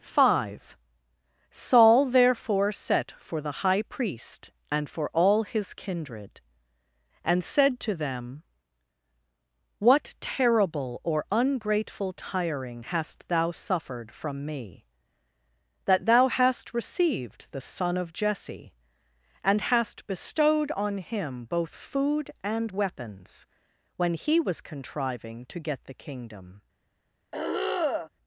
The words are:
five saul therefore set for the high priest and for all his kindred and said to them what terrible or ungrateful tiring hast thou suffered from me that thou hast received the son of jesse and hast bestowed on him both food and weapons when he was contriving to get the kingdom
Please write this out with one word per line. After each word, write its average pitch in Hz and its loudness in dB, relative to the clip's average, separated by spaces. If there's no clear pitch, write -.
five 143 2
saul 240 6
therefore 240 2
set - -2
for - -6
the 147 -6
high 196 2
priest - -6
and 147 -2
for 156 -4
all 202 4
his 208 -4
kindred 139 -8
and 175 2
said 277 2
to 214 -2
them 135 -4
what 254 4
terrible 175 0
or 156 0
ungrateful 214 0
tiring 135 -4
hast - -6
thou 170 0
suffered 123 -4
from 143 -6
me 127 -8
that 190 2
thou 247 6
hast - 0
received 233 -2
the 135 -6
son 175 -2
of 175 -4
jesse 202 -4
and 202 4
hast - 0
bestowed 302 2
on 202 -2
him 147 -4
both 170 -2
food 285 -2
and 220 -2
weapons 131 -6
when 175 2
he 320 2
was 208 -2
contriving 127 -6
to - -8
get 147 -4
the 139 -10
kingdom 107 -12